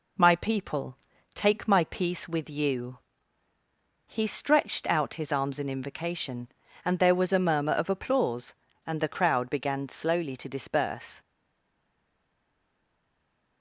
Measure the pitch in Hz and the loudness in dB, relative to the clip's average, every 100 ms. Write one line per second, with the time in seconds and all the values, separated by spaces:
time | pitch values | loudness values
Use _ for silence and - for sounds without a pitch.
0 | _ - 175 170 208 220 - 147 131 - | _ 4 4 6 0 -2 -2 -6 -6 -14
1 | _ _ _ - 208 214 - 190 165 - | _ _ _ 0 2 2 2 2 2 -2
2 | 175 175 - 165 147 147 147 127 123 127 | -2 -2 -4 -4 -4 -2 0 0 -4 -12
3 | _ _ _ _ _ _ _ _ _ _ | _ _ _ _ _ _ _ _ _ _
4 | _ - 220 - - 294 196 - - 160 | _ -2 -2 -2 2 2 2 -4 0 0
5 | 143 - 151 143 139 139 139 135 131 - | 0 -4 -2 -2 -2 -4 -4 -4 -6 -6
6 | 170 175 - 123 123 _ _ - 180 180 | -6 -4 -6 -6 -10 _ _ -6 -2 4
7 | 180 180 185 190 180 151 147 - - 190 | 4 4 4 2 4 2 2 0 0 -4
8 | - 262 156 120 - - _ _ - 160 | 0 2 2 -2 -8 -14 _ _ -6 -2
9 | 151 - 175 131 123 143 143 139 139 - | -2 2 2 2 0 -2 -2 -2 -4 -2
10 | 160 175 156 131 139 131 - 151 113 117 | 0 0 -2 -6 -8 -8 -2 0 0 -4
11 | - - _ _ _ _ _ _ _ _ | -10 -12 _ _ _ _ _ _ _ _
12 | _ _ _ _ _ _ _ _ _ _ | _ _ _ _ _ _ _ _ _ _
13 | _ _ _ _ _ _ | _ _ _ _ _ _